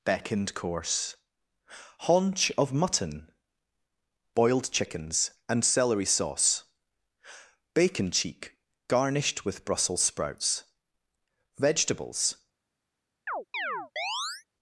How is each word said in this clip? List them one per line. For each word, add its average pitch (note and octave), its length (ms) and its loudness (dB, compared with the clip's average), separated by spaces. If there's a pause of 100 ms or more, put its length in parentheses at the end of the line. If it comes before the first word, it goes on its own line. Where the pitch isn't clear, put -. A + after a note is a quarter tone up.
Beckoned G2 520 0
COURSE. - 600 -4 (840)
Haunch F#3 580 2
of C3 160 2
Mutton. F2+ 580 -2 (1000)
Boiled A#2+ 380 4
Chickens - 600 -2 (160)
and A#2 160 0
Celery A#2+ 420 2
Sauce. - 580 2 (1120)
Bacon E3 340 4
cheek, - 480 -4 (300)
garnished C3+ 580 0
with - 180 -4
Brussels - 380 0
Sprouts. - 640 -2 (960)
Vegetables. - 840 0 (2250)